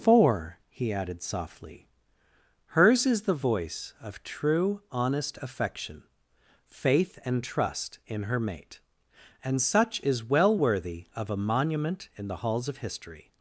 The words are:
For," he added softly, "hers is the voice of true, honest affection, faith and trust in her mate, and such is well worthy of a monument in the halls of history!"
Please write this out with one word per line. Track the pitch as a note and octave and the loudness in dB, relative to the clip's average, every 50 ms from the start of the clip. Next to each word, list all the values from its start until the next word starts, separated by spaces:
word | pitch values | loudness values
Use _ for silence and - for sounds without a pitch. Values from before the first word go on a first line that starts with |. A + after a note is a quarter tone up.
For," | - A3+ A#3 A#3+ F#3 C3+ G#2+ F2 D#2 E2 - _ _ | 6 8 8 8 8 6 4 2 -4 -10 -14 _ _
he | _ _ - B2+ A2+ | _ _ -4 -4 -2
added | G2+ G2 F#2+ F2 F2 E2+ | -2 -2 -2 -4 -6 -8
softly, | - - - F#2 E2 - - - - D#2+ D2 - _ _ _ _ _ _ _ _ _ _ _ _ _ _ _ _ _ _ - | -8 -6 -4 -6 -6 -6 -12 -16 -16 -16 -16 -18 _ _ _ _ _ _ _ _ _ _ _ _ _ _ _ _ _ _ 4
"hers | D#3+ F3 G#3 B3+ A#3+ - | 6 6 6 6 4 2
is | C4 A#3+ G3+ - | 0 0 0 0
the | - F3 C#3+ | -2 -2 0
voice | C3 B2+ A2+ F#2+ E2+ D#2 - - - - _ _ | 0 0 2 0 -2 -4 -8 -12 -14 -16 _ _
of | - G#2+ G2 - _ | -14 -14 -14 -12 _
true, | - - - - D3+ D#3 E3 F3+ G3 G#3 G3+ _ _ | -14 -10 -2 0 2 2 2 2 0 -2 -4 _ _
honest | - B2 B2 C3 C#3 D3 D3 - - - | -4 -2 0 0 0 -2 -4 -6 -10 -10
affection, | - B2+ - - A#2 F#2+ _ - - - D#2 D2+ - _ _ _ _ _ _ _ _ _ _ _ _ | -12 -12 -6 -4 -4 -4 _ -10 -12 -12 -12 -16 -18 _ _ _ _ _ _ _ _ _ _ _ _
faith | _ - - - C#3 C3 D#3+ F#3 F#3 - - - | _ -20 -2 0 2 4 4 2 0 -4 -10 -4
and | B2+ B2+ B2 A#2+ | -2 -2 -2 -4
trust | - - - A#2+ E2+ - - - - - _ _ | -4 -2 -2 -2 0 -2 -8 -10 -12 -14 _ _
in | - A2+ G#2 | -8 -6 -6
her | G2+ G#2 A#2+ B2 | -4 -4 -2 -2
mate, | A2+ G#2 F2 - - _ - - _ _ _ _ _ _ _ - - - _ _ - | -2 -4 -6 -8 -14 _ -20 -20 _ _ _ _ _ _ _ -20 -20 -20 _ _ -4
and | C3 C3 C3 | -2 -2 -2
such | B2+ - - G#3 A#3 A#3 - - | -2 2 2 2 2 2 -2 -2
is | - C#3+ C3 A#2 A2+ | 0 0 0 0 0
well | A2+ C#3 D3 F3+ G#3 A3 | 2 2 4 4 4 4
worthy | G3 D3 B2 G#2 F#2+ E2+ F2+ E2+ E2+ F2+ _ _ | 4 4 2 2 2 -2 -6 -8 -10 -12 _ _
of | A#2 A2 G2 | -8 -4 -4
a | G#2+ | -2
monument | G2 G2+ G#2 A2 B2+ C#3+ D#3+ D#3 D3+ D3+ D#3 F#3+ F#3 - _ _ | -2 0 0 0 0 0 0 -2 -2 -2 -4 -6 -6 -10 _ _
in | - G2+ | -10 -8
the | G2 F#2 E2 | -8 -6 -4
halls | - A2+ A2 A#2+ B2+ C#3+ | -2 -2 -2 -2 -4 -6
of | C3+ - | -8 -8
history!" | - A2 - - - F2 E2 D2+ - _ _ _ | -8 -8 -8 -10 -14 -16 -18 -18 -20 _ _ _